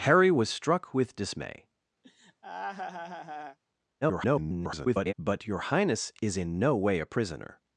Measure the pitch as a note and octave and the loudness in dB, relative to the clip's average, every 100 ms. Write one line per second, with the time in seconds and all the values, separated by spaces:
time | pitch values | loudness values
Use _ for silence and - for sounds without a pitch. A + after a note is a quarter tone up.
0 | - F3 F#3 D#3 A2 - - F3+ - C3 | 6 6 8 6 2 -2 0 0 0 -2
1 | B2 - G2+ - - - _ _ _ _ | -2 -2 -6 -6 -10 -12 _ _ _ _
2 | - _ _ _ G3+ F3+ G3 G3 F#3 F3 | -20 _ _ _ -14 -10 -10 -8 -12 -12
3 | E3+ E3+ D#3+ D3+ D3 C3+ _ _ _ _ | -12 -14 -14 -14 -16 -18 _ _ _ _
4 | D3+ F2 A2+ C#3 D#2 F2+ E2+ D#2 A#2+ G2+ | -2 2 2 2 0 -4 -4 -2 0 2
5 | G2+ - E2+ G2+ - F#2+ - D3+ G3+ A2 | 0 -2 -2 -2 -2 -4 0 0 2 0
6 | - - G#2+ F#2 E2+ F2 C3 B2 G2+ F#2 | -4 -4 -2 -2 -2 2 2 4 2 0
7 | D2+ B2+ G2+ C#2 G1+ - _ | 0 -2 -2 -6 -12 -20 _